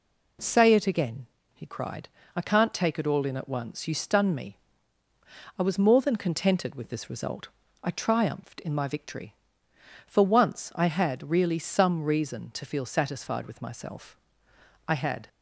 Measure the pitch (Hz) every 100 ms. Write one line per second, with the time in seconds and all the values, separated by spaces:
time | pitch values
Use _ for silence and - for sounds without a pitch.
0 | _ _ _ - - 240 226 214 196 180
1 | 123 120 123 _ _ _ 147 - 127 101
2 | - _ _ 180 - 214 220 - 175 160
3 | 147 147 139 131 - 127 117 - - 151
4 | - 202 202 143 127 - _ _ _ _
5 | _ _ _ - - - 185 185 202 254
6 | 269 226 180 160 190 185 - 139 117 120
7 | - 123 - - - _ _ _ - -
8 | - 226 190 - - - 165 147 139 151
9 | - - - _ _ _ _ _ - -
10 | _ - 196 226 226 - - - 170 156
11 | 170 131 143 170 175 165 - - 185 170
12 | 151 151 147 113 117 - 143 143 127 -
13 | 143 135 - 117 117 - 120 120 - -
14 | - _ _ _ _ _ _ _ - 151
15 | 143 - - _